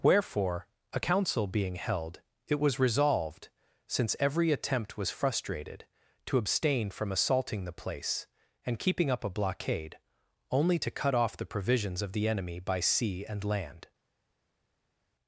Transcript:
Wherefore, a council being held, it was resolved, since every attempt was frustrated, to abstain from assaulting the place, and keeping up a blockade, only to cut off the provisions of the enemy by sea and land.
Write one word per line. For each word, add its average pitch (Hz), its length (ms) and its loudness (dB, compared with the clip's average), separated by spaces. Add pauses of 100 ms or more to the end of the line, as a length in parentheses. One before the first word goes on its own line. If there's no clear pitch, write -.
Wherefore, 104 640 2 (260)
a - 60 0
council 175 480 2
being 95 300 0
held, 87 460 -4 (260)
it 147 120 0
was 143 200 2
resolved, 120 720 2 (360)
since - 320 0
every 160 340 2
attempt 127 440 -2
was 98 140 -2
frustrated, - 760 -4 (400)
to 135 120 0
abstain 117 520 0
from 101 220 -4
assaulting 107 540 0
the 87 60 -6
place, - 540 -6 (400)
and 120 140 -2
keeping 165 300 2
up 127 140 0
a 104 60 -2
blockade, 92 680 -2 (540)
only 165 280 4
to - 140 -2
cut 139 240 0
off 117 200 2
the 104 100 -6
provisions 101 580 0
of 95 100 -4
the 104 160 2
enemy 90 300 -2
by 92 200 0
sea 95 460 0
and 101 180 -6
land. 90 440 -2 (1400)